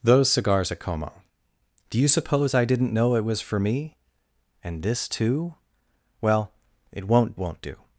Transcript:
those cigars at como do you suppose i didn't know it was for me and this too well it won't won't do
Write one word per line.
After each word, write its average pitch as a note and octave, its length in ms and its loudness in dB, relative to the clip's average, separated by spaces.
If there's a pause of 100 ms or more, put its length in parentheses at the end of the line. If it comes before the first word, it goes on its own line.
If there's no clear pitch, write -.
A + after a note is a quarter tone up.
those B2+ 280 6
cigars G2 400 0
at - 80 -6
como D#2+ 340 -6 (760)
do A2+ 80 0
you C#3 80 4
suppose C#3+ 460 0
i B2 120 4
didn't A#2+ 280 0
know A#2+ 220 2
it A2 80 0
was A2 180 -4
for - 180 -4
me B2 380 -2 (640)
and E2+ 180 -8
this A2 260 -4
too D3+ 480 -2 (680)
well G#2+ 300 0 (400)
it F#2+ 160 -10
won't A#2 300 2
won't F2 240 -6
do - 240 -12 (140)